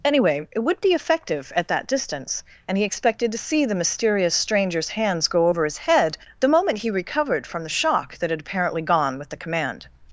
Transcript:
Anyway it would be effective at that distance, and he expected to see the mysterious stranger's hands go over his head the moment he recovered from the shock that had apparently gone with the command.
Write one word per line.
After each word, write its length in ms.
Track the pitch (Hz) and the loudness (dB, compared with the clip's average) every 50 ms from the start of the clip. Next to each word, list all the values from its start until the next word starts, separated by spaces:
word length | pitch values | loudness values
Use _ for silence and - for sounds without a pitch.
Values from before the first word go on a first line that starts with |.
| - | 2
Anyway 440 | 285 285 277 220 165 143 147 156 - | 4 4 4 4 4 2 0 -4 -4
it 60 | - | -4
would 240 | 226 226 285 370 - | -2 0 0 -2 2
be 140 | - 381 359 | 2 2 2
effective 580 | 302 - - 320 330 - - 160 143 135 - - | 2 2 0 0 0 2 -4 -4 -4 -4 -4 -4
at 120 | 175 170 | -4 -2
that 180 | - 165 - - | 0 -2 -2 0
distance, 580 | - 269 269 - - 156 135 - - - - - - - - _ | -2 -2 -2 -2 -4 -8 -8 -6 -8 -10 -10 -10 -14 -20 -16 _
and 80 | - 190 | -4 -2
he 80 | 196 208 | 0 0
expected 480 | 202 - - - 233 220 - 240 226 | -2 -4 0 0 0 0 2 -2 -2
to 60 | 214 | -2
see 280 | 233 - - 320 311 285 | -6 -6 -2 0 0 2
the 140 | 226 208 180 | 0 0 0
mysterious 540 | 170 240 - - 226 220 208 202 180 170 - | -2 -2 -2 0 0 2 2 2 2 2 0
stranger's 560 | - - - 214 202 196 185 165 165 160 - | 0 -2 0 0 0 0 0 -2 -4 -4 -4
hands 380 | - 214 220 208 180 165 160 | -4 -2 0 0 0 0 -2
go 220 | - - 175 170 | 0 2 4 4
over 180 | 170 175 170 156 | 4 4 2 0
his 140 | 151 - - | -2 -2 -4
head 380 | - - 330 294 185 160 156 - - - - _ | 2 4 4 4 4 2 -2 -6 -16 -20 -4 _
the 160 | 262 269 311 | 2 4 4
moment 240 | 330 381 359 233 208 | 4 4 2 -2 -2
he 120 | 220 226 | -2 -2
recovered 540 | 202 190 180 - - - 233 277 185 143 120 | -2 -2 -4 -2 -2 -2 0 0 0 -2 -2
from 200 | - - 170 165 | -6 -8 -8 -6
the 120 | 156 - | -4 -4
shock 400 | - - 320 269 185 139 - - - | -2 0 2 0 0 -2 -4 -6 -6
that 120 | 175 160 | -2 -2
had 80 | 165 156 | -2 -4
apparently 440 | 156 - - 190 180 160 - 165 160 | -6 -6 -4 -2 -2 0 -2 -2 0
gone 360 | 156 175 160 147 135 131 135 | 2 2 4 4 0 -2 -4
with 100 | 147 - | -8 -12
the 80 | - | -12
command. 480 | - - 165 165 165 151 131 95 67 - - - _ - - | -10 -6 -4 -4 -2 -2 -4 -6 -10 -14 -20 -20 _ -20 -20